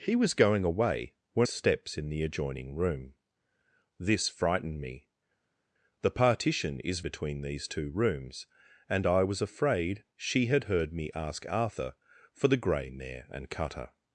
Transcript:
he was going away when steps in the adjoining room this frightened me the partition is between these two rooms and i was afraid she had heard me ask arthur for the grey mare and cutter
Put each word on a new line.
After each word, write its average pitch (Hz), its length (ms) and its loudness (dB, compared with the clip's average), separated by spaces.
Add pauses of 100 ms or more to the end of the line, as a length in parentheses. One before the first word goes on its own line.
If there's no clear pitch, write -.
he 220 120 2
was 240 180 4
going 104 300 6
away 85 500 0 (200)
when 120 140 4
steps - 480 0
in 76 140 -4
the 76 140 -2
adjoining 67 520 -4
room 71 380 -2 (840)
this 98 300 0
frightened 80 540 0
me 65 260 -12 (960)
the 101 80 4
partition 117 720 2
is 87 220 -2
between 73 400 -4
these 71 260 -6
two 73 220 -4
rooms 76 560 -2 (420)
and 95 160 0
i 92 180 6
was 98 200 0
afraid 101 600 0 (140)
she 123 300 0
had 135 180 2
heard 82 300 0
me 78 200 -4
ask 76 320 -6
arthur 98 460 -2 (400)
for - 160 0
the 131 80 6
grey 73 320 0
mare 64 400 -12
and 67 220 -12
cutter 73 400 -6 (240)